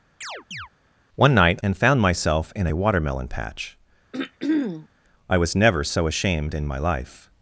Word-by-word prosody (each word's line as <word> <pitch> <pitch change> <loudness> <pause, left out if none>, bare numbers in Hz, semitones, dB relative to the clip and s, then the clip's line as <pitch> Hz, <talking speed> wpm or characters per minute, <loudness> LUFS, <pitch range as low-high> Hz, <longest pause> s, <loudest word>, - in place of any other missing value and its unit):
One 130 +3 +6
night 90 -5 +5
and 100 -2 -1
found 140 -4 +4
myself 85 -4 0
in 95 -6 -2
a 80 - -1
watermelon 75 - -1
patch. - - -10 1.5
I 95 - +3
was 85 0 0
never 95 -7 +4
so 80 +3 -1
ashamed 80 -2 -2
in 75 -1 -5
my 65 -2 -6
life. 75 -5 -5
85 Hz, 140 wpm, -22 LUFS, 75-95 Hz, 1.5 s, One